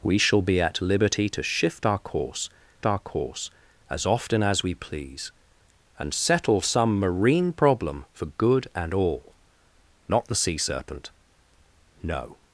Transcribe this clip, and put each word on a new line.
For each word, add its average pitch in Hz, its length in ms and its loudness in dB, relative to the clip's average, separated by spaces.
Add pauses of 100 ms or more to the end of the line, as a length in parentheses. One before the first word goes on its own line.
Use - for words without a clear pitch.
We 101 160 2
shall 104 240 4
be 92 200 2
at 82 200 0
liberty 101 480 2
to - 140 -6
shift - 420 -2
our 104 140 2
course - 500 -6 (360)
our 101 140 2
course - 500 -6 (400)
as - 160 -4
often 110 360 2
as 101 220 2
we 90 120 -4
please, 69 580 -10 (680)
and 73 160 -6
settle 135 480 2
some 113 380 2
marine 117 540 2
problem 90 580 0
for - 140 -8
good 113 500 2
and 85 180 -2
all; 90 400 0 (760)
not 117 200 2
the 113 80 -4
sea 85 220 0
serpent 71 540 -6 (920)
no. 69 340 -6 (160)